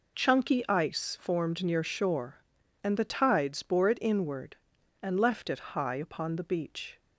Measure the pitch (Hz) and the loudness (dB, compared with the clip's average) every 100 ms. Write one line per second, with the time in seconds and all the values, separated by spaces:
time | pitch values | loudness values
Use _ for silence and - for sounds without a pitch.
0 | _ - - 262 247 247 - 190 160 - | _ 0 4 4 4 0 2 2 2 -2
1 | - - - 175 165 170 180 165 160 - | -8 -8 -2 0 0 0 0 0 -2 -2
2 | 190 156 123 - _ _ _ _ 202 202 | 0 0 -4 -12 _ _ _ _ -2 -2
3 | - - 269 185 143 139 - 180 190 240 | -2 2 4 4 2 -4 0 2 4 2
4 | 220 208 160 139 147 - _ _ _ _ | 0 0 0 -4 -10 -18 _ _ _ _
5 | 190 185 233 220 - 135 - 165 135 131 | -4 2 0 0 -6 -6 -4 -4 -4 -4
6 | 156 - 165 165 170 175 147 - - - | -8 -6 -4 -4 -2 -4 -4 -12 -14 -16
7 | _ | _